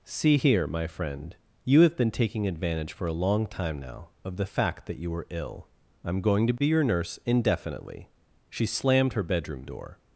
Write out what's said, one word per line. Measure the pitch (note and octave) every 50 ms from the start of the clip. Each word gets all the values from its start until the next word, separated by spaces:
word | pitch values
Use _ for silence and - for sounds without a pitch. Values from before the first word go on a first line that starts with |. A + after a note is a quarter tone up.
| _
"See | - - - - D#3 D3
here, | C#3 - C#3+ A#2 F#2 D#2
my | D2 D#2+ E2 E2
friend, | D#2 - - F2 D2 C#2 C#2 D2 D#2+ - _ _ _ _ _ _
you | B2+ C3+ D3+
have | E3+ D#3+ -
been | - A#2+ A2+
taking | - - A#2+ G#2+ - A2 G#2
advantage | G2 F2 D#2+ F2+ E2+ E2 D#2+ D#2 D#2+ -
for | - F#2
a | E2+ D#2+
long | E2 F2+ F#2+ G#2 G#2+ A2
time | - - - F#2 E2 D#2 C#2+
now | C2+ B1+ A#1 - - - _ _ _
of | F#2+ F2+
the | F#2 G2
fact | - - - A2 A2+ - - -
that | - E2+ -
you | E2+ E2+
were | E2 E2+ - _
ill. | - E2 D2+ A#1+ G#1 G1+ - _ _ _ _ _ _ _ -
I'm | E2+ F2+ F#2+
going | F2+ G#2+ G2+ G2+ A2+
to | A#2 A#2+
be | B2 C#3+
your | D3+ D#3+ D#3+ D3+
nurse | A#2+ F#2+ F2 F2 - - - _
indefinitely." | A#2 A#2+ B2 A2+ A2+ F2 - - E2 C#2+ G1+ G1+ G1+ G1+ G1+ - _ _ _ _ _ _ _ _ _
She | - - A#2
slammed | G#2+ - - - C3 C3 C3 C3 C3 -
her | A2+ F2+
bedroom | E2 F#2+ E2+ D#2+ E2 D2+ B1+ C2+
door. | C2+ C2 G1+ G1+ G1+ - _ _ _ _